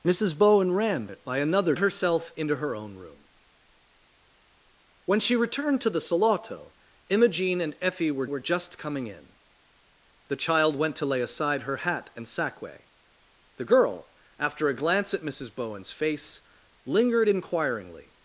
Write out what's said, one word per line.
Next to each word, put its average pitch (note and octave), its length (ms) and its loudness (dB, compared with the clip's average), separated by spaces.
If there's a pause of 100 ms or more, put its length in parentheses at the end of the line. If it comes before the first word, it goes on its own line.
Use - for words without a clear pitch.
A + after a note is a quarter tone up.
Missus F3+ 300 2
Bowen G3 380 6
ran F3+ 360 0
it G2 160 -14
by C3 140 -4
another D#3+ 400 2
herself F3 580 0
into D3+ 200 -2
her C3 200 -4
own G#2 200 -10
room. E2 240 -18 (1900)
When G3+ 140 2
she A#3+ 160 4
returned C4 460 0
to - 80 2
the E3+ 100 -2
salotto, E3+ 720 0 (360)
Imogene F#3 540 2
and D3+ 180 -6
Effie F3+ 300 0
were C3+ 160 -2
were C#3 160 -6
just E3+ 400 -2
coming C#3+ 280 -6
in. E2+ 220 -14 (1000)
The C#3 80 -2
child D#3 400 2
went D#3 200 -2
to D3+ 100 -2
lay C3+ 140 0
aside C#3 440 -2
her C3 140 -4
hat D#3+ 380 -4
and A#2 100 -10
sacque; A2 600 -6 (680)
the A#2+ 100 -6
girl, B2+ 420 4 (300)
after D3 300 0
a C3 80 0
glance F3+ 360 0
at F#3 100 -4
Missus C#3 280 -6
Bowen's G#2+ 420 -8
face, - 480 -4 (460)
lingered A3+ 420 2
inquiringly. B2 840 -2 (100)